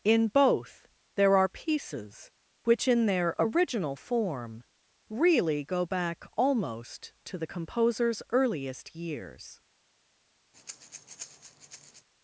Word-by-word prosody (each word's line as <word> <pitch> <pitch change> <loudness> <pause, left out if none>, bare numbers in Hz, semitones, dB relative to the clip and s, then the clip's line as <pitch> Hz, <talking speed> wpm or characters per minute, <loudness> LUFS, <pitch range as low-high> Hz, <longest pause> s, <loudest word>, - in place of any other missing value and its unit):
In 225 +1 +4
both 275 +4 +2 0.3
there 195 -1 +6
are 190 0 +5
pieces 190 - -6 0.3
which, 235 +2 +3
in 240 -2 +4
their 180 -5 +1
original 225 - +1
form, 135 - -4 0.5
really 215 - +2
go 180 +3 -1
back 175 -2 -3
almost 200 - -2
to 185 - -8
the 160 -2 -6
composer's 230 +7 -1
earliest 165 - -1
years. 165 -2 -10
195 Hz, 95 wpm, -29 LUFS, 160-235 Hz, 0.5 s, there